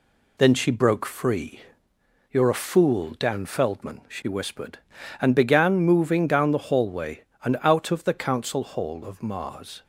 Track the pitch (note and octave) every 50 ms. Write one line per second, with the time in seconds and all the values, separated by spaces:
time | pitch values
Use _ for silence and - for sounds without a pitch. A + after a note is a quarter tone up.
0 | _ _ _ _ _ _ _ - C3+ C3 B2 - - D3 B2 G#2+ C3 A#2 G#2+ -
1 | - - - - - B2+ A2 F2 D2 D#2+ - - - - _ _ _ _ _ _
2 | _ _ _ _ _ _ - C3 B2+ B2 A2+ - - - - F#3+ F3 D3 A#2+ G2
3 | E2 D#2+ D#2+ _ - A#2+ G#2+ G2+ F#2+ - - - C3+ G#2+ G2 - - D#2 D2+ -
4 | _ _ - - - A2 F#2+ G2 F#2 - - - - - - - _ _ - -
5 | - - - - - C3 B2+ C#3 B2+ A#2+ D3 D3+ E3 F#3 G3 F#3 E3+ E3+ F3 E3+
6 | E3 D3+ E3+ E3+ E3+ D3 D3+ C#3+ D3 D3+ D3 C#3 - - C#3+ B2+ A#2 G2+ F2+ F2
7 | D#2+ D#2 D#2 - _ _ _ _ - A#2+ C3 - - D#3 D#3+ D#3+ - - F3 E3
8 | - - D#3+ - - C#3+ C3 B2 A#2 - - C#3 A#2+ - - A#2+ F#2+ D#2 E2 E2
9 | D#2 G2+ G2+ - - A2 G2 F#2 D#2 C2+ - - - - - - _